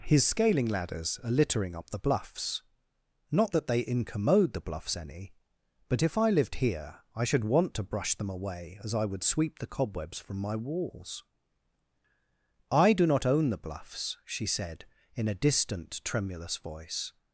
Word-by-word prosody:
His 145 -5 +6
scaling 215 - +4
ladders 90 -4 -2
are 115 - -3
littering 110 - +2
up 85 - -12
the - - -5
bluffs - - -2 0.7
not 215 +6 +4
that 160 - +1
they 120 -1 +1
incommode 125 - +3
the - - -6
bluffs - - -4
any; 85 +3 -12 0.5
but 125 +5 +1
if 165 - +1
I 225 0 +5
lived 150 - +2
here, 90 - -3
I 115 - -1
should 120 -1 +2
want 160 +11 +3
to 110 - -3
brush 105 +2 -1
them 105 - -5
away 95 -1 -8
as 110 - -5
I 110 -2 +1
would 95 -2 -7
sweep 155 +8 +2
the - - -7
cobwebs 90 - -4
from 100 - -9
my 105 +2 -3
walls." 135 - -6 1.5
"I 210 - +8
do 180 -5 +5
not 140 -4 +3
own 140 +2 +4
the 100 - -5
bluffs," - - -6
she - - -4
said 80 -2 -2 0.3
in 110 -2 -2
a 105 -3 -3
distant, 105 - +1
tremulous 90 -3 -3
voice. 80 0 -6
110 Hz, 170 wpm, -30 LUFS, 90-145 Hz, 1.5 s, I